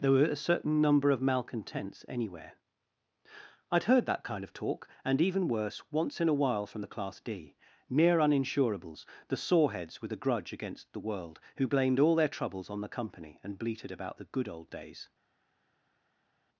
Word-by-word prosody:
There 135 -1 +4
were 135 +2 +7
a 150 - 0
certain 155 0 +2
number 145 -1 +6
of 135 -2 +1
malcontents 125 -6 -2
anywhere. 110 -9 -6 1.2
I'd 175 0 +4
heard 250 +1 +5
that - - -1
kind 105 -4 -5
of 95 - -12
talk, - - -5 0.2
and 135 +2 +3
even 185 +1 +2
worse, 110 -4 -2
once 155 +2 -1
in 170 - +3
a 155 - +4
while 130 -8 +1
from 105 +1 -9
the 105 - -6
Class 95 -2 -7
D 95 - -9 0.3
mere 165 +5 +5
uninsurables, 130 - +1 0.2
the - - -1
soreheads 145 - +1
with - - -6
a - - -2
grudge - - -1
against - - -9
the - - -7
world 90 -7 -6 0.2
who 135 - +2
blamed 130 -1 +3
all 160 +3 +7
their 160 -2 +4
troubles 95 -7 -6
on 105 0 -5
the 105 - -5
Company 90 -10 -9
and 100 0 -8
bleated 115 -1 -5
about - - -8
the - - -12
"good 130 -1 -3
old 80 -1 -11
days." - - -12
130 Hz, 180 wpm, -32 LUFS, 105-150 Hz, 1.2 s, were